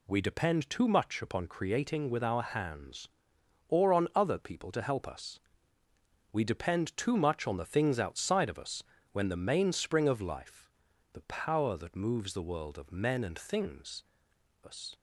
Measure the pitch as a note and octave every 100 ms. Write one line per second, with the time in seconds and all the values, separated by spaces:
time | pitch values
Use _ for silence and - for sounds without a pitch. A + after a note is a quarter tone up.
0 | - G2+ F#2+ - E3 E3 C#3+ - B3 G3
1 | - - A2 F#2+ F2 - F#2+ A#2 D3 D#3
2 | C#3+ A#2 A#2 A#2+ A#2 A2 F2+ D2 C#2 -
3 | - _ _ _ _ _ _ D#3+ F#3+ F3
4 | E3+ F#3+ G3 F#2+ - E2+ - A#2 A2+ C#3
5 | - - - - _ _ _ _ _ _
6 | _ _ _ G#2+ G#2+ - - F3 D#3+ -
7 | - A#3+ D3 D#3 - F#2+ - D3 D3+ A#2+
8 | F#2+ - - F#3+ B2+ - - - - _
9 | _ G2+ G2+ F2 F#2 D#3+ G3 E3+ - D#3+
10 | D3 A#2+ A2+ C#2 - - - _ _ _
11 | _ F2+ - - - D#3+ C#3 E2 E2 F2+
12 | G#2+ A#2+ G2 G2 E2+ E2+ D2+ D2 - F2
13 | A2+ C3 G2 D#2+ - G#3+ C3 C#2 - -
14 | _ _ _ _ _ _ - - - -